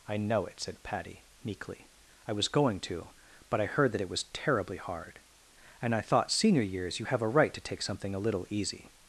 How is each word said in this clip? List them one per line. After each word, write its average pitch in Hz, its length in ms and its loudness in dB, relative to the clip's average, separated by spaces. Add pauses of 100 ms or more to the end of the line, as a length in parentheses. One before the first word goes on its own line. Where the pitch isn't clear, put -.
"I 107 100 -2
know 104 280 2
it," - 140 -14
said - 240 -10
Patty, 92 400 -8 (200)
meekly. - 440 -8 (400)
"I 113 60 -4
was 104 140 0
going 127 340 2
to, 85 280 -8 (400)
but 107 120 2
I 104 40 2
heard 131 260 4
that 101 100 -2
it 92 80 -4
was 92 140 -4
terribly 98 540 -2
hard, 85 420 -10 (600)
and 117 120 0
I 107 80 2
thought - 300 2
senior 190 300 6
years 92 380 -2
you 113 60 -4
have 120 160 0
a 110 60 2
right 127 260 4
to - 60 -12
take - 220 -8
something 98 320 -4
a 98 60 -4
little 101 300 0
easy. - 420 -4 (160)